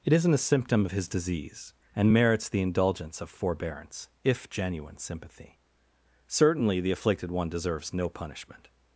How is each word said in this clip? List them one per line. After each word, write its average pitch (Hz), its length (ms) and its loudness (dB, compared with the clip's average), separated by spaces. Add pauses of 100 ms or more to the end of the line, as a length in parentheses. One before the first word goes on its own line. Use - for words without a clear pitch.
It 139 100 4
isn't 165 200 4
a 139 60 4
symptom 120 460 2
of 85 60 -4
his 92 180 -2
disease, 87 640 -6 (220)
and 107 180 6
merits 113 380 4
the 98 100 0
indulgence 92 640 -2
of 92 80 -12
forbearance, 78 760 -6 (140)
if - 260 0
genuine 85 500 -6
sympathy. - 600 -14 (680)
Certainly 123 540 4
the 92 100 0
afflicted 92 400 0
one 87 180 -2
deserves 82 460 -4
no 87 160 -2
punishment. - 580 -14 (260)